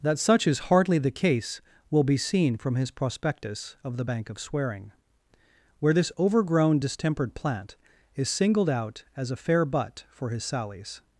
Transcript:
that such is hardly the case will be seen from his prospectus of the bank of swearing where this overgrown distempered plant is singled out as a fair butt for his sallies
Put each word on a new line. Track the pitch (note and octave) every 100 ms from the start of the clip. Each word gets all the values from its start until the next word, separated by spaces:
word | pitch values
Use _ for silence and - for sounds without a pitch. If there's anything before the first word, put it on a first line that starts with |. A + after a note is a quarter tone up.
that | D3 D3+
such | - A3+ F3
is | C3+ -
hardly | F#3 F#3 E3
the | C3+
case | - F#3 A#2+ - - _ _ _
will | D3+
be | C#3 C#3
seen | - G3 D3+ A2+
from | C3+
his | B2 C3
prospectus | - C3 - D#3 - A2 G#2 - -
of | C3+ B2
the |
bank | B2 A#2 A2+
of | G#2
swearing | - D3 C3 G2+ G2+ _ _ _ _ _ _ _ _ _
where | D3+
this | D#3+ E3+ -
overgrown | F#3+ A3+ F#3 E3 D#3 D3+
distempered | C3 - D#3+ D3+ B2
plant | - D3+ A2 F#2+ - _ _ _
is | - C3+
singled | - G3+ G#3+ F3
out | B2 A2 - _ -
as | B2+
a |
fair | B2+ - E3+
butt | D#3 D3 A2 - -
for | _ B2
his | A2+
sallies | - C3 G#2+ G2 G2+ - _